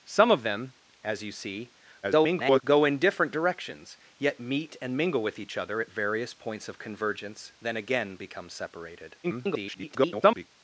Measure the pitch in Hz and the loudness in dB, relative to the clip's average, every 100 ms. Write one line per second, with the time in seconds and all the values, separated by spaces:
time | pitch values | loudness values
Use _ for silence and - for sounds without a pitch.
0 | - - 233 175 113 104 131 _ _ _ | -2 4 6 6 4 -2 -6 _ _ _
1 | 107 104 104 - 107 98 120 _ - - | -6 -4 -6 -8 -8 -8 -10 _ -20 -6
2 | 101 156 160 175 127 135 - 147 147 143 | 2 4 4 2 4 4 6 6 6 4
3 | 180 196 156 143 175 170 - 76 - - | 2 2 -2 2 -2 -2 -10 -14 -18 -20
4 | - _ 143 - 120 139 160 - 127 127 | -20 _ -2 -2 -4 -4 -4 -10 -6 -2
5 | 175 139 107 - 98 - 90 110 110 - | 0 0 -2 -4 -8 -6 -4 -4 -4 -4
6 | 104 107 120 - 117 110 - 95 117 101 | -2 -2 -4 -8 -10 -8 -10 -12 -12 -4
7 | 107 98 104 107 - _ 117 113 104 127 | -4 -4 -10 -14 -20 _ -6 -6 -2 -2
8 | 104 92 98 - 87 - 87 85 82 87 | -2 -8 -12 -12 -14 -10 -10 -10 -14 -14
9 | 80 - 175 123 127 135 101 - 95 - | -18 -6 -6 -4 -4 -4 -6 -10 -10 0
10 | 123 107 196 226 85 _ | 0 8 6 6 -6 _